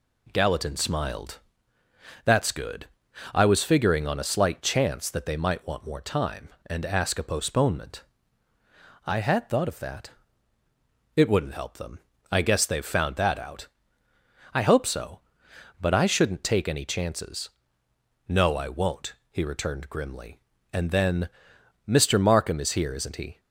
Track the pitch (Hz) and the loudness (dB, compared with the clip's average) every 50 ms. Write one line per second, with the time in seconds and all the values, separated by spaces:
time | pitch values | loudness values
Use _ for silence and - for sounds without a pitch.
0 | _ _ _ _ _ - - 98 98 104 90 78 - 76 69 - - - 82 76 | _ _ _ _ _ -4 0 2 2 2 2 0 -2 -6 -4 -4 -4 -2 -2 -2
1 | 76 65 58 52 53 - - - _ _ _ _ _ _ _ _ _ _ _ _ | -2 -4 -6 -8 -12 -14 -16 -20 _ _ _ _ _ _ _ _ _ _ _ _
2 | - - - - _ 113 113 104 - - - - 62 57 - - - - _ _ | -20 -20 -20 -4 _ 2 2 4 2 -2 -6 -6 -8 -8 -10 -12 -14 -20 _ _
3 | _ _ _ - - - - - 107 104 101 - - - 160 151 117 98 82 76 | _ _ _ -18 -16 -2 4 4 6 6 6 4 4 4 4 4 6 4 2 2
4 | 76 73 73 71 67 - - 104 98 90 80 - - - - 131 135 92 65 62 | 0 -2 -4 -4 -4 -4 2 2 2 2 2 -2 -6 -2 0 2 0 0 -2 -4
5 | - - - 87 - - 76 78 80 90 87 - - - 73 - - 80 73 71 | -8 -6 -6 -4 -4 -4 -4 0 0 0 -2 -2 -4 -10 -10 -8 -8 -10 -10 -10
6 | - - - 151 127 73 - - - - - _ _ - 82 85 85 - 98 95 | -10 -6 -4 -2 -2 -2 -6 -10 -16 -20 -20 _ _ -8 -6 -6 -4 0 0 0
7 | 87 - - - - - 82 76 - - - 120 143 131 87 69 55 - - - | 0 0 -4 -6 -6 -4 -6 -6 -6 -2 0 2 2 2 0 -4 -8 -14 -18 -20
8 | - _ _ _ _ _ _ _ _ _ _ _ _ _ _ _ - - - _ | -20 _ _ _ _ _ _ _ _ _ _ _ _ _ _ _ -20 -20 -20 _
9 | _ - 92 110 101 120 175 233 - _ - 127 175 110 - - - 67 67 - | _ -4 -4 -2 2 2 0 0 0 _ -2 -2 -2 -2 -6 -8 -12 -12 -12 -14
10 | - - - _ _ _ _ _ _ _ _ _ _ _ _ _ _ _ _ _ | -16 -20 -20 _ _ _ _ _ _ _ _ _ _ _ _ _ _ _ _ _
11 | _ _ _ 156 151 113 107 92 73 67 67 - 64 58 _ - - 60 64 - | _ _ _ 4 4 6 4 2 2 0 -8 -10 -10 -10 _ -14 -14 -14 -14 -18
12 | _ _ _ _ _ _ - 95 85 95 107 95 - - 87 73 71 - - 92 | _ _ _ _ _ _ 0 2 4 4 2 2 2 0 -2 -4 -4 -2 0 0
13 | 80 71 65 - 101 98 - - 62 69 80 - - _ _ _ _ _ _ _ | 0 0 0 0 0 0 0 -2 -8 -12 -14 -16 -18 _ _ _ _ _ _ _
14 | _ _ _ _ _ _ _ _ - - - 139 107 143 220 254 254 - - - | _ _ _ _ _ _ _ _ -20 -4 -2 0 4 6 6 6 4 0 -6 -6
15 | 60 67 85 - _ _ _ _ _ _ - - - - _ _ 85 85 87 107 | -6 -8 -14 -20 _ _ _ _ _ _ -20 -20 -20 -20 _ _ 0 2 4 4
16 | 170 196 - - 170 107 92 - - - 113 98 - - 80 71 73 - - 90 | 4 2 4 2 2 2 2 -6 -2 0 0 0 0 -2 -6 -6 -6 -6 -4 -4
17 | 87 85 80 - - - - - - - _ _ _ _ _ _ _ _ _ _ | -4 -4 -6 -8 -12 -10 -12 -12 -12 -12 _ _ _ _ _ _ _ _ _ _
18 | _ _ _ _ _ - 85 95 90 82 73 71 69 67 65 82 95 90 69 - | _ _ _ _ _ 0 4 4 4 4 2 0 -4 -6 -4 -2 -2 -2 -2 -4
19 | - - - _ _ _ _ - 82 73 71 - - - 71 69 - - - 78 | -12 -18 -18 _ _ _ _ -4 -4 -4 -4 -6 -6 -6 -6 -6 -10 -10 -8 -8
20 | 73 67 65 62 60 57 - _ _ _ _ _ _ _ - 92 87 82 87 95 | -8 -8 -10 -14 -16 -18 -20 _ _ _ _ _ _ _ -2 -2 -2 2 2 2
21 | 95 92 87 87 85 - _ _ _ _ _ _ _ _ _ _ _ - 113 143 | 2 2 2 0 -2 -4 _ _ _ _ _ _ _ _ _ _ _ 2 4 4
22 | - - - 101 95 104 113 110 - - 85 76 69 - - 95 82 67 67 67 | 4 4 4 4 6 6 6 6 4 2 -4 -2 -4 -2 -2 -2 -2 -2 -4 -8
23 | - - - - 73 - - _ _ _ | -8 -8 -8 -10 -10 -10 -12 _ _ _